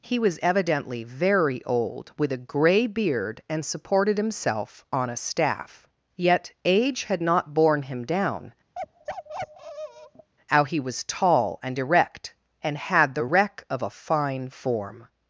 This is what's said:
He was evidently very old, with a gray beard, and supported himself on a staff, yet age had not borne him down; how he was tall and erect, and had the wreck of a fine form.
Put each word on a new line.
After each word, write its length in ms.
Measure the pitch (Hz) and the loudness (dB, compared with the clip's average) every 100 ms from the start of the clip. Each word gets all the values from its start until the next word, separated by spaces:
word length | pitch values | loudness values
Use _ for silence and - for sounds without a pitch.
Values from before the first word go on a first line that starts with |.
He 160 | - 247 | -2 0
was 200 | 220 151 | 0 2
evidently 640 | 175 190 170 143 120 123 | 0 2 0 -2 -2 -10
very 600 | 113 131 180 202 151 127 | -10 -2 2 4 2 -2
old, 480 | - 120 110 123 - - | -2 0 0 -6 -14 -4
with 140 | 147 | -2
a 60 | 131 | -2
gray 500 | 123 143 160 196 240 | -4 2 4 4 2
beard, 540 | 208 202 123 98 - - | 0 0 0 -2 -8 -6
and 160 | 156 | -6
supported 540 | 151 156 - 196 202 208 | -4 -10 0 2 4 2
himself 680 | 214 208 - 110 104 - _ | -2 -2 -2 -2 -6 -12 _
on 180 | 135 127 | -4 -2
a 80 | 120 | -6
staff, 720 | - - 147 107 - - _ _ _ | -6 0 0 0 -8 -18 _ _ _
yet 360 | - 175 175 - _ | -2 2 2 0 _
age 380 | 175 190 262 254 | 2 2 2 -4
had 180 | - 185 | -4 -2
not 320 | 170 170 - | 2 2 2
borne 300 | 147 160 147 | 4 4 4
him 220 | 135 127 | -2 -8
down; 480 | 120 180 180 98 98 _ _ 719 - _ - 831 605 605 605 605 605 605 622 480 571 - _ _ - | -2 -2 0 -4 -12 _ _ -12 -12 _ -12 -12 -10 -10 -10 -12 -16 -12 -14 -16 -20 -20 _ _ 2
how 160 | 147 | 2
he 160 | 139 160 | 2 -2
was 240 | 131 120 | -6 -10
tall 560 | - - 185 147 101 87 | -10 0 4 4 2 -4
and 160 | 131 131 | -6 -6
erect, 580 | 131 170 - - - _ _ _ | 2 2 2 -4 -20 _ _ _
and 160 | 156 147 | -6 -6
had 360 | - 180 147 | 0 2 2
the 120 | 139 | 0
wreck 420 | 123 175 202 - - | 2 2 2 -4 -8
of 100 | 131 | -6
a 60 | 104 | -4
fine 600 | - - 156 143 131 131 | -8 -2 0 0 -4 -8
form. 580 | - 135 113 98 117 113 _ | -6 -2 -2 -4 -12 -20 _